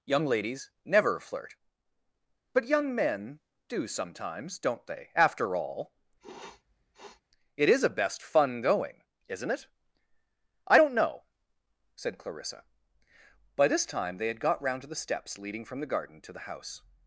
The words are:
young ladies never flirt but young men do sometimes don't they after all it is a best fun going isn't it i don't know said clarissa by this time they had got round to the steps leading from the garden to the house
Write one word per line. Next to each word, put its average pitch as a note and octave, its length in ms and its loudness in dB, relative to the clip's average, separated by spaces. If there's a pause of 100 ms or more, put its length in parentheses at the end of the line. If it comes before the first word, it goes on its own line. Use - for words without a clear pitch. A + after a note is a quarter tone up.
young C#3+ 200 2
ladies A#2 460 -2 (120)
never C#3+ 360 2
flirt - 360 -10 (960)
but A#3+ 140 2
young D4 260 2
men C#3 460 -2 (280)
do F#3+ 200 -4
sometimes F#2+ 720 -8
don't - 280 -2
they - 280 -10
after B2+ 400 4
all C#2+ 380 -4 (1600)
it D3 120 4
is C4 140 6
a - 60 4
best G2+ 320 -2
fun C3 400 2
going B2+ 420 0 (260)
isn't G2 220 -6
it - 160 -6 (1000)
i A3 100 10
don't C4+ 200 8
know G3 280 0 (720)
said G#2+ 220 -4
clarissa - 480 -12 (920)
by C#3+ 120 6
this D4+ 180 2
time F#2 320 -4
they A2 100 -2
had A2+ 140 -6
got D#3 200 0
round C3 200 -2
to C#3+ 60 -12
the D3+ 80 -8
steps - 420 -6
leading G2+ 280 -8
from C3 140 -10
the D3 80 -6
garden D#2+ 340 -4
to - 120 -18
the E2+ 80 -14
house - 420 -12 (240)